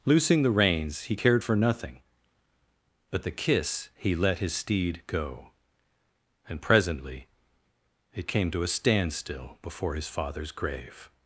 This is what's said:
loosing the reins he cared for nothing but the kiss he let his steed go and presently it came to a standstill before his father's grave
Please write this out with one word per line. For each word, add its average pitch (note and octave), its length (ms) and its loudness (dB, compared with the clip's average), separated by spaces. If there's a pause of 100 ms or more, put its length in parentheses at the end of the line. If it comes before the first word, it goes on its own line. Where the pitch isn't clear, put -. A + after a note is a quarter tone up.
loosing D#3 380 4
the A#2+ 160 4
reins E2 460 2
he A2 120 -4
cared A#2+ 300 4
for A2 160 0
nothing A2+ 440 0 (1080)
but F#2+ 120 -4
the - 80 -4
kiss - 640 -2
he F#2 180 0
let F2+ 240 2
his F2 140 -2
steed F2+ 540 -2
go C#2 460 -6 (960)
and D#2+ 140 -8
presently C#2+ 680 0 (840)
it - 160 -8
came F#2 220 0
to F2 120 -2
a F2+ 60 -2
standstill D2+ 960 -2
before E2 320 -6
his D#2 140 -6
father's D2+ 420 -6
grave C2+ 580 -10 (160)